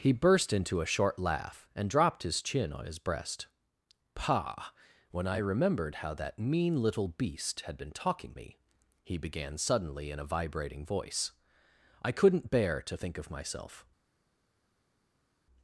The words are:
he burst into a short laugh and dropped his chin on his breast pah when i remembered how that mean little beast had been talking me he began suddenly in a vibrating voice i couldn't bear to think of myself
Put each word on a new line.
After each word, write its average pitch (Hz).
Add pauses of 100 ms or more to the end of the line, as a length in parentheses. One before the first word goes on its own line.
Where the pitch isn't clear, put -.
he 135
burst 175
into 92
a 80
short -
laugh 85
and 104
dropped 151
his -
chin 98
on -
his 82
breast - (720)
pah 87 (400)
when 90
i 92
remembered 104
how 78
that 71
mean 160
little 110
beast -
had 76
been 71
talking -
me - (440)
he 92
began 76
suddenly 73
in 73
a 71
vibrating 76
voice - (720)
i 127
couldn't 185
bear 90
to -
think 87
of 82
myself - (1800)